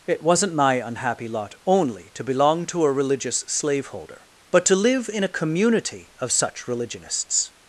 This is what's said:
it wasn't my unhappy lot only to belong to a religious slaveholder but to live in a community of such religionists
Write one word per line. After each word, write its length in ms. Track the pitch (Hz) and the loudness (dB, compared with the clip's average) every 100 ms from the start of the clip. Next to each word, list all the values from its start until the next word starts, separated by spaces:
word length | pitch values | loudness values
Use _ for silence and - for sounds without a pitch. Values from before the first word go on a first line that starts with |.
| - | -2
it 160 | 165 | 0
wasn't 300 | 156 170 190 | 2 2 2
my 220 | 156 139 | 2 2
unhappy 520 | 127 113 113 127 113 117 | 2 -2 -6 -4 -4 -6
lot 280 | 113 101 - | -6 -6 -6
only 460 | - 190 147 98 87 | 2 2 2 -4 -14
to 80 | - | -10
belong 420 | 123 131 143 165 165 | -4 4 4 2 -2
to 160 | 180 | 0
a 80 | 151 | 2
religious 520 | 135 135 135 127 - - | 2 0 0 -2 -6 -4
slaveholder 800 | - 151 143 131 98 76 - - _ _ | -4 -2 -2 -4 -14 -14 -20 -20 _ _
but 160 | 180 180 | 2 4
to 100 | 190 | 4
live 340 | 226 262 233 | 4 2 -2
in 120 | 208 | -2
a 40 | 190 | -2
community 840 | - 160 165 226 220 - 98 87 - | -2 -2 2 4 2 -2 -12 -18 -8
of 120 | 123 | -2
such 360 | - 117 - - | 0 0 -4 -6
religionists 840 | 120 117 98 82 - - - - _ | -6 -6 -8 -8 -8 -2 -4 -4 _